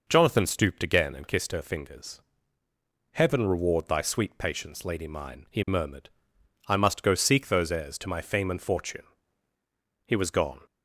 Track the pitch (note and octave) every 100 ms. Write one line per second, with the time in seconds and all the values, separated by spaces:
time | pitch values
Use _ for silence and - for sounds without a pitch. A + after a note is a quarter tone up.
0 | _ D#3+ E3 A#2 F#2 - G#2 - E2+ F2+
1 | D2 C2+ - F#2+ - E2+ - D#2+ C#2+ C2+
2 | - - _ _ _ _ _ _ _ _
3 | _ - E3 C3+ G2+ F2 F2 E2 - D#2
4 | - - G#2 _ F2 D2+ D2+ D2 F#2 E2
5 | D#2+ D#2 C#2+ C2 - A2 G2 F#2+ D2+ C#2
6 | - _ _ _ _ _ - G2+ G#2 -
7 | G#2 F#2 - C3+ - F#2+ E2 E2+ C#2+ -
8 | F#2+ E2+ - G2+ F#2+ F2+ - F2 - -
9 | _ _ _ _ _ _ _ _ _ _
10 | _ A2 F2+ F#2+ D2 C2 - _